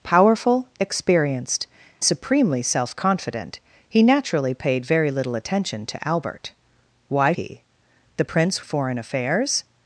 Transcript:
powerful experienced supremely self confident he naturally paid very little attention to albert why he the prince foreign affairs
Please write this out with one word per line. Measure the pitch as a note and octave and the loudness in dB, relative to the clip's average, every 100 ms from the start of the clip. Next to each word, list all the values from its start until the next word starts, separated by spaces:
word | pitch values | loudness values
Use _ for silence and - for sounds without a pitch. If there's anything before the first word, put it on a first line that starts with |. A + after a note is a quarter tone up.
powerful | - F3 G#3 A3 B3 B3 B3+ _ | 4 6 6 4 2 0 -2 _
experienced | G3 - - F3 C#3+ C3 - - - _ - _ | -4 -2 2 2 2 -2 -4 -6 -8 _ -20 _
supremely | - D#3+ - C#4 A3+ B2+ | -2 -2 0 2 4 0
self | A#2+ C#3+ B2 - | 0 -2 -2 -2
confident | F#3+ F#3+ - A#2 D2+ - _ _ _ | -2 0 -4 -8 -10 -14 _ _ _
he | A3 | 4
naturally | A3+ C#4+ - D#3 C3 | 6 4 2 -2 -2
paid | C3 D3 C3 B2 | -2 -2 -2 0
very | D#3+ D3+ | 0 2
little | C3+ B2+ | -2 -4
attention | A#2 - G3 F#3+ G#2+ G#2+ | -4 -2 -4 -4 -8 -10
to | - D3 | -8 -4
albert | E3 - - - _ _ _ _ _ _ | -4 -4 -12 -18 _ _ _ _ _ _
why | C#3 C#3 | 0 2
he | F3 - A#2+ _ _ _ _ _ - | 0 -6 -14 _ _ _ _ _ -6
the | |
prince | - E3+ E3+ - | -2 0 0 -2
foreign | - D3 C3 B2 | -6 -4 -2 -4
affairs | A2+ C3+ B2 F3 C#4+ - - _ | -4 -4 -2 -2 -2 -4 -8 _